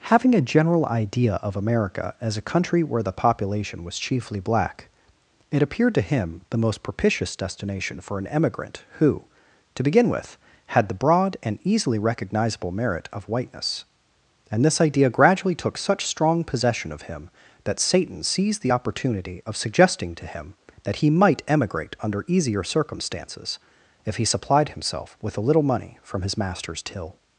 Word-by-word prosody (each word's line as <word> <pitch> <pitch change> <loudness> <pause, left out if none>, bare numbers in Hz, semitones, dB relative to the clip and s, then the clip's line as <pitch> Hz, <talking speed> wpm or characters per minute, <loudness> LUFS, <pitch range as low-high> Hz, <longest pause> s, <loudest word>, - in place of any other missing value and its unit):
Having 240 +2 +6
a 200 - +5
general 155 +5 +4
idea 115 -1 0
of 100 +2 -5
America 105 -1 -2
as 110 -3 -3
a 105 - -7
country 170 0 +2
where 120 -7 -2
the 95 - -3
population 105 -3 -1
was 85 +3 -7
chiefly 115 -6 -3
black, 110 0 -2 0.6
it 145 - +2
appeared 235 +10 +2
to - - +4
him 90 - -3
the 115 - -3
most 110 -2 0
propitious 210 0 0
destination 95 0 -6
for 100 +1 -7
an 95 - -6
emigrant 150 -5 -2
who, - - +3 0.5
to 130 - -2
begin 220 - +5
with, - - -5 0.3
had - - +3
the - - -5
broad 175 - +3
and 110 -3 -4
easily 180 - +1
recognizable 110 -3 -2
merit 115 +5 -3
of 100 0 -11
whiteness; 120 +2 -3 0.6
and 115 +6 +2
this 155 +2 +4
idea 140 -4 +5
gradually 185 - +5
took - - -4
such 200 0 0
strong 165 +1 +2
possession 120 - -1
of 75 - -12
him - - -13 0.3
that - - -4
Satan 180 -3 +2
seized 205 +2 0
the 125 - +3
opportunity 100 -7 -2
of 110 -1 -7
suggesting 170 - +3
to - - -13
him - - -12 0.3
that 100 +9 -4
he 150 - +6
might 165 -2 +5
emigrate 110 - 0
under 105 -3 -3
easier 125 - +1
circumstances, - - -4 0.5
if 110 - -4
he 115 - -1
supplied 140 +6 +3
himself - - -6
with - - -7
a - - -2
little 155 +6 +4
money 125 -5 -2
from 100 - -7
his 100 +2 -3
master's 95 -4 -5
till. - - -11
120 Hz, 170 wpm, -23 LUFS, 100-160 Hz, 0.6 s, Having